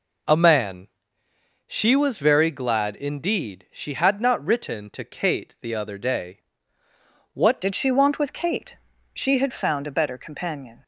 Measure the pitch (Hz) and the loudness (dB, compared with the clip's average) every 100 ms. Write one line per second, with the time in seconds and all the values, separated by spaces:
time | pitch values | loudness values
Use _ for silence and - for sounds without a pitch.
0 | _ _ - 160 170 147 104 90 98 _ | _ _ 2 6 8 6 2 -8 -16 _
1 | _ _ _ _ _ _ _ - 214 269 | _ _ _ _ _ _ _ 0 2 4
2 | 285 226 147 147 160 135 123 113 104 104 | 2 2 4 4 2 0 -2 0 -2 -4
3 | 143 147 151 220 117 92 _ - - 139 | -6 -4 -2 -2 -4 -8 _ -12 -10 2
4 | 180 202 240 202 147 233 - 110 104 - | 0 2 0 0 0 -2 -2 -8 -8 -10
5 | 117 - 190 127 - _ 120 110 104 101 | -12 -2 0 0 -6 _ -6 -6 -6 -6
6 | 120 117 90 95 _ _ _ _ _ _ | -4 -4 -6 -14 _ _ _ _ _ _
7 | _ _ _ 131 185 254 196 - 269 254 | _ _ _ 2 2 2 -2 0 0 4
8 | 285 285 285 - 349 302 - - _ _ | 2 2 -4 -2 -4 -4 -8 -20 _ _
9 | _ - - 269 262 - 180 147 143 143 | _ -4 0 2 0 -2 -2 -2 -2 -2
10 | 147 127 - 151 175 147 127 123 | -2 -4 -12 -6 -6 -6 -10 -18